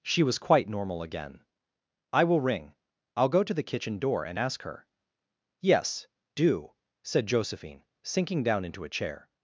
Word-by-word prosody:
She 170 Hz, -, +4 dB
was 125 Hz, -5 st, +1 dB
quite 155 Hz, -, +5 dB
normal 100 Hz, -5 st, -5 dB
again. 80 Hz, -4 st, -10 dB, 0.7 s
"I 160 Hz, -, +6 dB
will 170 Hz, -2 st, +4 dB
ring. 90 Hz, -, -2 dB, 0.4 s
I'll 130 Hz, +2 st, +4 dB
go 180 Hz, +3 st, +5 dB
to 210 Hz, -, -3 dB
the 150 Hz, -, -2 dB
kitchen 110 Hz, -6 st, -5 dB
door 135 Hz, -, 0 dB
and 90 Hz, +4 st, -6 dB
ask 125 Hz, +1 st, -2 dB
her." -, -, -12 dB, 0.7 s
"Yes, -, -, +3 dB, 0.3 s
do," -, -, +2 dB, 0.3 s
said -, -, 0 dB
Josephine, 70 Hz, -3 st, -2 dB, 0.2 s
sinking 180 Hz, -6 st, -1 dB
down 105 Hz, -5 st, +1 dB
into 85 Hz, -, -10 dB
a -, -, -9 dB
chair. -, -, -5 dB
120 Hz, 165 wpm, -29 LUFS, -, 0.7 s, I